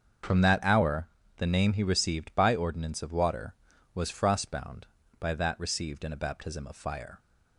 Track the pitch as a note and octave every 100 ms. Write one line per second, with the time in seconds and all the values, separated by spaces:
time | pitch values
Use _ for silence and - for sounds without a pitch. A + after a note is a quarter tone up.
0 | _ _ - F#2 F#2 F#2+ F#2+ G#2+ D#2+ D2+
1 | E2+ _ _ - F2 F2+ G2+ G2+ F#2+ F2
2 | - D#2+ - - G2+ A2+ E2+ E2 D#2+ -
3 | D2+ E2 E2+ - - _ _ _ _ F#2
4 | E2+ - G2+ G2 - C#2+ - C2 - _
5 | _ _ E2 D#2 E2+ - F2 - E2 C#2+
6 | D#2 C#2+ D2 C#2+ - D2+ C2 - - C#2+
7 | - - _ _ _